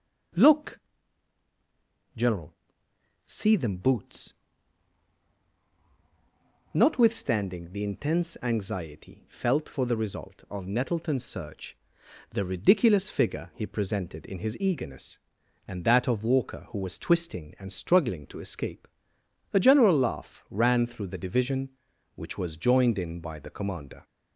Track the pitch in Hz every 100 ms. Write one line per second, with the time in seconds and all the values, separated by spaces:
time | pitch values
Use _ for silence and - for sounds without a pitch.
0 | _ _ _ 165 269 311 - - _ _
1 | _ _ _ _ _ _ _ _ _ _
2 | _ 110 120 101 76 _ _ _ _ _
3 | _ _ - - 214 214 120 92 113 120
4 | - - - _ _ _ _ _ _ _
5 | _ _ _ _ _ _ _ _ _ _
6 | _ _ _ _ _ _ _ 151 262 -
7 | 233 - - 110 98 90 85 101 104 98
8 | 143 170 165 - 120 113 98 98 80 73
9 | - - _ - 120 143 151 - 123 113
10 | 107 85 - - - 101 92 107 135 -
11 | - 135 - 95 76 78 - _ _ _
12 | - - - 110 92 92 104 220 233 202
13 | - - 110 76 92 - 107 - 98 104
14 | 90 82 - 92 107 - 196 165 76 -
15 | - - _ _ _ _ - 90 87 123
16 | 131 110 110 127 - 76 - 101 95 -
17 | - 170 - 90 76 - 95 - - 180
18 | 131 82 - 82 - - 107 85 _ _
19 | _ _ _ _ _ 196 214 285 220 151
20 | 120 78 - - _ 107 120 123 120 -
21 | 95 87 92 117 123 135 135 _ _ _
22 | _ - 85 - 90 80 123 127 123 98
23 | 85 85 82 78 85 - 101 87 71 69
24 | _ _ _